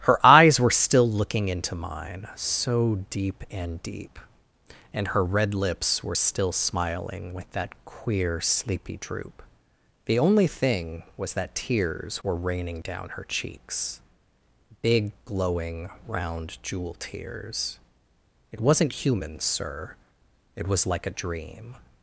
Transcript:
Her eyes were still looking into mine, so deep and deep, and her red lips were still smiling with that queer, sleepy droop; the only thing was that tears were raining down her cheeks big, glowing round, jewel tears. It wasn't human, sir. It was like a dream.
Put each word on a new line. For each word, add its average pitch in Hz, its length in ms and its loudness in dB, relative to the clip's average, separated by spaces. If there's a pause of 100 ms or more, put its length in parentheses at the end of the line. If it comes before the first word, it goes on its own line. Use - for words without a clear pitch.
Her 123 200 6
eyes 147 340 12
were 123 120 6
still - 360 6
looking 107 400 0
into 90 280 -4
mine, 85 600 -8
so 117 760 0
deep 98 400 -2
and 87 320 -6
deep, - 340 -12 (760)
and 104 180 -2
her 101 140 2
red 101 300 2
lips 95 500 -2
were 90 120 -4
still 92 400 0
smiling 92 800 -4
with 90 180 -12
that 92 320 -6
queer, 90 560 -2
sleepy - 560 -2
droop; - 480 -10 (640)
the 117 120 2
only 185 300 6
thing 85 560 -2 (140)
was 95 160 -6
that - 240 -4
tears 87 680 -2
were 90 140 0
raining 87 440 -4
down - 360 -8
her - 80 -10
cheeks - 760 -8 (840)
big, 113 300 2 (140)
glowing 85 640 -2 (180)
round, 82 560 -6
jewel 87 340 -6
tears. - 840 -8 (760)
It - 80 -10
wasn't 139 420 2
human, 80 380 0
sir. - 560 -6 (580)
It 92 140 -6
was 98 180 2
like 87 200 -2
a 92 40 -2
dream. 85 640 -8 (280)